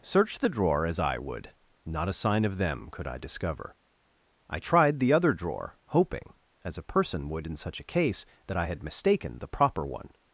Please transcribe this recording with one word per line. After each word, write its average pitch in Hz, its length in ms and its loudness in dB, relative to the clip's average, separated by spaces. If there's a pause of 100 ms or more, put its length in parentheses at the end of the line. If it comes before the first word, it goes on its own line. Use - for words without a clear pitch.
Search - 360 4
the 247 100 2
drawer 82 380 2
as 85 120 0
I 69 200 0
would, 62 340 -8 (320)
not 80 240 -2
a 95 40 -2
sign 107 300 2
of 98 140 0
them 73 320 -2
could 78 160 -10
I 64 120 -6
discover. - 580 -6 (760)
I - 80 -6
tried 151 420 4
the 131 120 4
other 165 220 6
drawer, 69 440 -6 (100)
hoping, - 460 0 (300)
as 82 140 -6
a - 40 -8
person - 460 -2
would 78 180 -4
in 80 120 -6
such - 240 -8
a - 20 -16
case, 156 400 0 (240)
that 92 80 -4
I 85 100 0
had 85 160 -6
mistaken 80 580 0
the 82 80 -10
proper 123 380 0
one. 62 260 -10 (220)